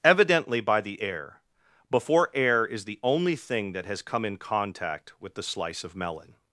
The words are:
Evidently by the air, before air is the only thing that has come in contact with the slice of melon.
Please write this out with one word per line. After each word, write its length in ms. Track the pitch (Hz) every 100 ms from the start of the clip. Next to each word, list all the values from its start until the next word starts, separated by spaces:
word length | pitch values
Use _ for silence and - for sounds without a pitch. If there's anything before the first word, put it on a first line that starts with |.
Evidently 580 | 156 185 185 170 110 117
by 200 | 107 107
the 220 | 101 101
air, 400 | 101 87 71 - _ _ _ _ _
before 400 | 127 - 165 175
air 320 | 135 127 117
is 200 | 113 113
the 160 | 98 104
only 320 | 127 151 180
thing 380 | 156 - 120 101
that 120 | 92
has 160 | 92 98
come 220 | - 117
in 140 | 110 98
contact 760 | - 107 101 92 85 76 - _
with 160 | 95
the 80 | -
slice 400 | - 98 85 82
of 100 | 87
melon. 420 | 92 87 78 - _ _